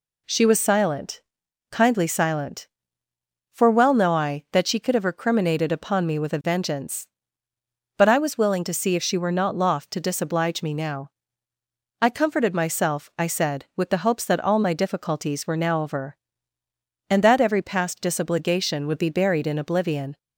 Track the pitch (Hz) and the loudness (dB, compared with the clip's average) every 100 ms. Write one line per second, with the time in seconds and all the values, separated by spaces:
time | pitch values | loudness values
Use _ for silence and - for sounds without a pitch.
0 | _ _ - - 226 220 - 208 190 143 | _ _ -10 2 4 4 2 2 2 -2
1 | - - _ _ _ _ _ - 233 220 | -8 -16 _ _ _ _ _ 2 4 4
2 | 165 - 160 156 139 - - _ _ _ | 0 0 -2 -2 -6 -10 -20 _ _ _
3 | _ _ _ _ _ - 233 220 262 254 | _ _ _ _ _ 2 4 6 4 4
4 | 180 165 147 143 _ 185 180 220 - 214 | 4 2 0 -6 _ 0 0 -2 0 0
5 | 190 - 233 233 175 160 156 160 - 196 | -2 -4 0 2 2 0 0 -2 -2 -2
6 | 170 151 151 156 170 180 175 143 - - | 0 -2 -2 -4 -2 -2 -2 -6 -6 -12
7 | - _ _ _ _ _ _ _ _ - | -12 _ _ _ _ _ _ _ _ 2
8 | 202 254 302 - 208 185 175 165 196 175 | 4 4 0 0 0 0 -4 -2 -2 0
9 | - 180 175 175 190 - 185 147 - 185 | -2 -2 -2 0 -2 0 0 0 -4 -6
10 | 170 - 156 165 165 165 160 151 156 139 | -6 -4 -2 0 -2 -2 -6 -4 -6 -8
11 | 139 _ _ _ _ _ _ _ _ _ | -12 _ _ _ _ _ _ _ _ _
12 | 240 - 311 302 226 175 165 - 165 147 | -2 0 -2 2 0 0 -2 0 0 -2
13 | - - 170 - 156 143 - - 185 185 | -8 -6 -4 0 -2 -2 -8 -4 -2 0
14 | 214 240 - 180 190 214 190 160 190 185 | 0 0 0 0 2 2 0 0 -4 -4
15 | - 151 156 143 - 160 165 160 151 143 | -4 -4 -4 -4 -4 -2 0 0 -2 -6
16 | 135 - _ _ _ _ _ _ _ _ | -8 -14 _ _ _ _ _ _ _ _
17 | _ 196 208 262 226 208 - 196 180 - | _ 4 6 6 4 0 -2 -4 -4 -4
18 | 180 170 165 170 160 180 - 151 147 151 | -4 -2 -2 -2 0 -2 -2 -4 -4 -2
19 | 165 165 196 160 151 147 147 175 175 147 | -2 0 2 0 -2 -4 -2 -2 -2 -4
20 | 135 151 _ | -6 -12 _